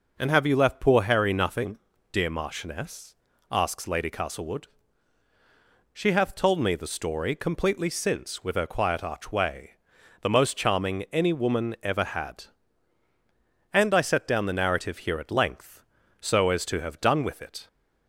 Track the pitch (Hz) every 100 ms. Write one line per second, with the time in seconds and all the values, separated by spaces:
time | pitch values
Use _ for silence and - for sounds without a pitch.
0 | _ _ 131 151 143 135 135 - 139 123
1 | 101 117 104 95 90 - - - _ _
2 | _ 101 85 80 78 - 87 80 156 -
3 | - _ _ _ _ 107 87 - - 85
4 | 80 - 80 - 80 127 - _ _ _
5 | _ _ _ _ _ _ _ _ _ -
6 | 208 185 190 - 190 185 107 85 - -
7 | 85 78 87 151 - 165 190 - 170 -
8 | 151 92 - - 95 92 82 - 98 82
9 | 90 76 - 104 87 67 67 _ _ _
10 | - _ 104 117 131 - 123 95 95 95
11 | - 151 180 156 123 120 117 113 101 98
12 | 92 - 69 62 - _ _ _ _ _
13 | _ _ _ _ _ _ _ 190 214 196
14 | 151 156 - 113 98 92 92 90 - 87
15 | - 80 78 117 98 67 - - _ _
16 | _ _ - 110 92 90 - 82 78 -
17 | 113 151 113 - - - - _ _ _